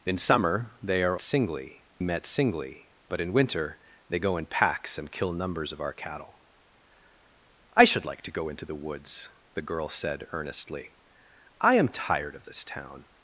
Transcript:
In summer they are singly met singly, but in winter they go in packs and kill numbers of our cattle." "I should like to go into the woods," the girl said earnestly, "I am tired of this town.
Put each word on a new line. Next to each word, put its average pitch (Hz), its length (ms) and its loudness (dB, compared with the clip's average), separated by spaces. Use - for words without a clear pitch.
In 92 140 -2
summer 101 540 4
they 92 220 2
are 90 160 2
singly 82 680 -2
met 87 260 -2
singly, 80 680 -2
but 87 100 -2
in 87 140 -2
winter 85 460 2
they 87 100 -2
go 90 180 0
in - 80 -6
packs - 520 0
and 73 140 -10
kill 92 220 -2
numbers 85 400 -4
of 73 80 -10
our 71 120 -4
cattle." - 480 -14
"I 240 100 12
should - 220 6
like 69 180 -8
to - 80 -8
go 80 160 -4
into 76 180 -8
the 78 100 -6
woods," 73 560 -8
the 82 80 -6
girl 78 280 -4
said - 420 -4
earnestly, 76 640 -6
"I 240 160 6
am 165 140 6
tired 73 480 -2
of - 80 -18
this - 180 -6
town. 69 440 -12